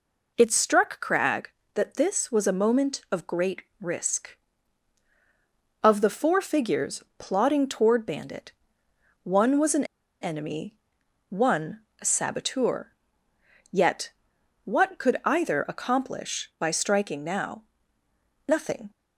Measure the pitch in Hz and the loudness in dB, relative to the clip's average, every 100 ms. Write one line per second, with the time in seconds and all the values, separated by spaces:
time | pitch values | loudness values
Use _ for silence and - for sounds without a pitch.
0 | _ _ _ - 233 - - 320 415 - | _ _ _ 2 4 4 4 4 2 -4
1 | - 160 120 113 - _ _ - - - | -2 0 2 0 -6 _ _ -4 -2 0
2 | 339 - - 220 202 185 208 247 277 269 | 0 0 -2 0 0 0 2 2 0 -4
3 | _ 185 - 175 185 180 _ _ 175 151 | _ -8 -4 -2 -2 -4 _ _ -8 -6
4 | - - - - _ _ _ _ _ _ | -4 -6 -8 -20 _ _ _ _ _ _
5 | _ _ _ _ _ _ _ _ 220 208 | _ _ _ _ _ _ _ _ 4 6
6 | 208 - 302 370 - 302 220 139 139 - | 2 2 2 2 0 -2 0 -2 -2 -8
7 | _ _ - 190 254 294 269 - 220 233 | _ _ -4 0 2 2 0 4 4 4
8 | 220 151 139 - - _ _ _ _ _ | 0 -8 -8 -14 -14 _ _ _ _ _
9 | _ _ - 190 240 285 302 311 - _ | _ _ 0 2 4 2 2 0 -2 _
10 | _ _ 180 156 151 151 202 _ _ _ | _ _ -8 -6 -6 -8 -8 _ _ _
11 | _ _ _ 190 254 165 156 214 _ _ | _ _ _ -2 0 0 -4 -12 _ _
12 | - - - - - 262 220 147 - _ | -4 -2 -2 -6 -6 -2 -2 -2 -10 _
13 | _ _ _ _ _ _ _ 185 165 - | _ _ _ _ _ _ _ 2 2 2
14 | - _ _ _ _ _ - 254 381 370 | -12 _ _ _ _ _ -4 0 0 2
15 | 254 - - 311 339 147 - - - 262 | 0 0 0 0 0 -2 -2 -6 -2 -2
16 | 262 - - - - _ 160 165 - 202 | -2 -10 -8 -10 -10 _ -4 -2 2 0
17 | 202 143 151 190 - 220 _ _ _ _ | 0 -8 -6 -4 -6 -10 _ _ _ _
18 | _ _ _ _ - 311 - - 208 _ | _ _ _ _ -2 -2 -2 -8 -10 _
19 | _ | _